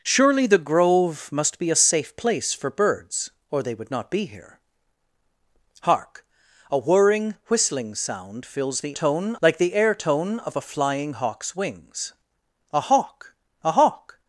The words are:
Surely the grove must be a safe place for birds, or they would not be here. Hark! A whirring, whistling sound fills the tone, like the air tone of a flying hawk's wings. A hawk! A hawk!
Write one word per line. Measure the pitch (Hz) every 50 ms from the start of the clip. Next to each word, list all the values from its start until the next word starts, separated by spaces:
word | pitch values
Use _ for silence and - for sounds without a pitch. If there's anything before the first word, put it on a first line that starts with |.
| _
Surely | - - - 269 277 277 269 262
the | 220 202
grove | 180 151 143 156 170 175 180 180 185 180 170 156 - - -
must | 147 143 151 - - _
be | 175 165
a | 160
safe | - - - 170 160 139 - _
place | - - 233 208 135 - - -
for | - - 139
birds, | - - 208 196 131 - 92 _ - - - - _ _ _ _
or | 156 143
they | 117 123 117
would | 107 110 -
not | 135 120 107 _
be | - 202 208
here. | 131 104 90 - - - _ _ _ _ _ _ _ _ _ _ _ _ _ _ _ _ _ _ _ _ _ _ _ _ -
Hark! | - 175 156 104 - _ _ - _ _ _ _ _ _ _ _ _ _
A | 143
whirring, | 139 113 143 180 196 202 202 208 214 214 214 208 _ _
whistling | _ 226 226 - - 151 135 117 107 104
sound | - - - 113 95 92 98 104 123 123
fills | - - 139 135 135 131 -
the | - 147
tone, | 139 - 165 147 147 165 190 214 233 220
like | - 220 220
the | - 180 180
air | 180 208 220 220 208
tone | - - 165 143 147 170 196 220 226
of | - 156 -
a | 143
flying | - - - 151 139 139 139 139 147 151
hawk's | 139 110 127 113 104 _ - - -
wings. | 175 202 160 101 87 73 60 _ - - - _ _ _ _ _ _ _ _ _ _ _ _
A | - 147
hawk! | - - 269 269 - - _ _ - - _ _ _ _ _ _
A | - 160
hawk! | 160 226 294 - - - _ - _ _ _